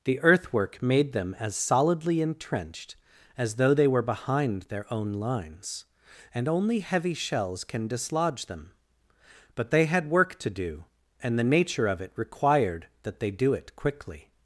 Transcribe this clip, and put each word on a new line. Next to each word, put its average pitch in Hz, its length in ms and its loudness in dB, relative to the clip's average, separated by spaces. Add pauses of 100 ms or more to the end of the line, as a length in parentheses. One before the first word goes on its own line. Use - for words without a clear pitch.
The 131 180 0
earthwork 165 600 4
made 131 320 4
them 95 260 -2
as 110 160 -6
solidly 160 640 2
entrenched 131 760 -6 (420)
as 113 180 -4
though 131 180 4
they 143 140 6
were 127 140 4
behind 120 640 -2
their - 280 -10
own 107 220 -4
lines, 101 720 -8 (480)
and 123 140 -4
only 202 320 0
heavy 180 340 -2
shells 98 500 -4
can 113 240 -6
dislodge 151 600 -4
them. 82 240 -14 (840)
But - 160 -4
they 160 140 6
had 156 240 -2
work 180 300 2
to - 100 -4
do, 87 360 -8 (360)
and 117 160 0
the 117 60 2
nature 143 440 2
of 95 140 -2
it 92 140 -10
required 113 720 0 (160)
that 104 160 -10
they 104 120 -2
do 127 220 2
it - 220 -8
quickly. - 560 -6 (140)